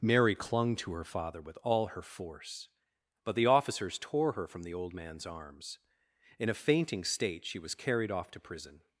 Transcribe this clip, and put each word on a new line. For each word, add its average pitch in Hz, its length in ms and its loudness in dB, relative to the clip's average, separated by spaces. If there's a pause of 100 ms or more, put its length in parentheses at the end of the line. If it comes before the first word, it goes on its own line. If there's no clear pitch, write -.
Mary 117 320 8
clung 117 420 0
to 101 180 -8
her 82 100 -6
father 82 380 -6
with 78 220 -14
all 113 240 2
her 92 140 -10
force, - 680 -12 (540)
but 107 120 -2
the 117 100 6
officers 123 540 4
tore 151 340 0
her 87 140 -4
from - 160 -10
the 85 100 -8
old 90 200 -4
man's 82 340 -10
arms. 73 500 -12 (640)
In 113 100 2
a 107 60 0
fainting 151 480 2
state 92 420 -2
she - 140 -6
was 80 160 -8
carried 117 340 0
off 92 220 -4
to - 80 -14
prison. 80 420 -14 (180)